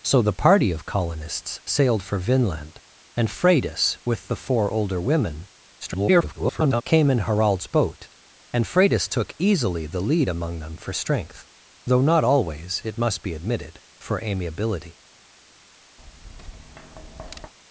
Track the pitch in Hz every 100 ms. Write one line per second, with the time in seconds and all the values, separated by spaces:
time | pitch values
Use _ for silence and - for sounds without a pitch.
0 | - 131 107 - - 196 113 80 - 101
1 | 85 80 78 - - - - - 131 110
2 | - 98 90 131 113 76 78 - - -
3 | - - 113 - 180 165 85 76 - -
4 | - 117 - 110 - 123 104 110 104 92
5 | 95 156 104 76 87 - - - - -
6 | 101 180 - - - - 151 120 - 160
7 | 147 123 98 107 107 95 - 156 95 -
8 | - - - - - 123 117 180 196 113
9 | - - 104 - 202 185 110 85 78 90
10 | 101 170 110 85 85 85 80 80 - -
11 | - 135 80 - - - - - 120 127
12 | 139 165 120 139 87 76 87 - 110 107
13 | 117 - 95 80 90 113 87 - - -
14 | - - 110 98 85 80 110 87 85 -
15 | - - - - - - - - - -
16 | - - - - - - - - - 659
17 | - 640 640 - - - -